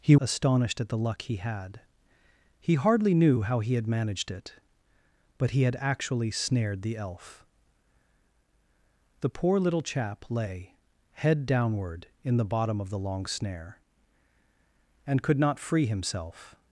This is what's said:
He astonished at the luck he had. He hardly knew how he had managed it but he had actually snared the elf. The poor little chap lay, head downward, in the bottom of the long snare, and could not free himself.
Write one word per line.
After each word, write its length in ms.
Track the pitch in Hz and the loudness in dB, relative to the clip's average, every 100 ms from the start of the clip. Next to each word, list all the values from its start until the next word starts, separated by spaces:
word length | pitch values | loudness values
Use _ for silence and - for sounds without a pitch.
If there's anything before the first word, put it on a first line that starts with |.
He 140 | - 143 | 8 6
astonished 600 | 131 - 139 127 120 - | 6 0 2 2 2 -2
at 100 | 113 | -4
the 80 | 113 | -2
luck 240 | 113 107 | -2 -4
he 140 | - 104 | -6 -6
had. 440 | 117 104 95 101 _ _ _ _ _ _ _ _ | -6 -8 -10 -16 _ _ _ _ _ _ _ _
He 140 | - | 0
hardly 400 | 156 175 233 214 | 2 4 4 4
knew 280 | 170 165 123 | 6 6 6
how 180 | 101 123 | 2 0
he 140 | 110 | 0
had 140 | 120 107 | -2 0
managed 420 | 113 110 98 - | -2 -2 -4 -8
it 240 | 92 - - _ _ _ _ _ _ _ _ | -10 -14 -20 _ _ _ _ _ _ _ _
but 140 | 127 | -2
he 100 | 127 | 2
had 140 | 127 127 | 2 0
actually 520 | 139 139 - 123 113 | -4 -4 -4 -2 -2
snared 500 | - - 127 107 98 | -4 -2 0 0 -4
the 140 | 107 110 | -6 -6
elf. 480 | 101 87 - - _ _ _ _ _ _ _ _ _ _ _ _ _ _ _ _ _ _ | -8 -10 -18 -20 _ _ _ _ _ _ _ _ _ _ _ _ _ _ _ _ _ _
The 100 | 135 | -6
poor 280 | - 175 196 | -2 0 2
little 240 | 180 165 | 2 0
chap 420 | - 139 107 - - | -4 -4 -6 -8 -6
lay, 460 | 117 107 92 95 _ _ _ _ | -6 -4 -8 -14 _ _ _ _
head 320 | - 151 156 131 | -2 0 2 2
downward, 640 | 127 117 107 90 85 - _ | 2 2 -2 -4 -10 -16 _
in 120 | 135 120 | 0 0
the 80 | |
bottom 360 | 104 113 110 104 | 2 0 0 -2
of 100 | 95 | -4
the 80 | 101 | -4
long 280 | 98 95 98 | -4 -4 -6
snare, 520 | - 104 87 82 - _ _ _ _ _ _ _ _ _ _ _ _ - | -6 -6 -6 -14 -20 _ _ _ _ _ _ _ _ _ _ _ _ -2
and 160 | 135 | 0
could 160 | - 139 | 2 2
not 200 | 147 143 | 2 -2
free 280 | - 165 127 | -2 0 0
himself. 680 | 101 90 95 82 - - - _ | -2 -4 -6 -10 -14 -20 -20 _